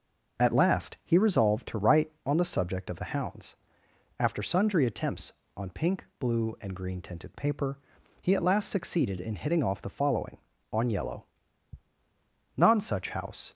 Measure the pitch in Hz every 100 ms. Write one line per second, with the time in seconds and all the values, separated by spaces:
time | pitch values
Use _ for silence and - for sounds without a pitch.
0 | _ _ _ - 123 123 180 95 - -
1 | _ 175 214 147 107 107 - 110 104 151
2 | 156 _ - 156 175 - 90 92 - 87
3 | 90 143 110 - - - _ _ _ _
4 | _ - 120 - - 175 214 196 123 -
5 | 151 90 - _ _ - 95 - 165 190
6 | - _ 123 117 113 - 101 92 92 92
7 | - 87 82 - 147 143 135 139 _ _
8 | _ _ - 190 175 202 - 185 - 175
9 | 113 95 98 98 127 170 110 98 98 -
10 | 143 107 - - _ _ _ 110 123 98
11 | 60 117 - _ _ _ _ - _ _
12 | _ _ _ _ _ - 180 220 - 98
13 | - 95 92 - -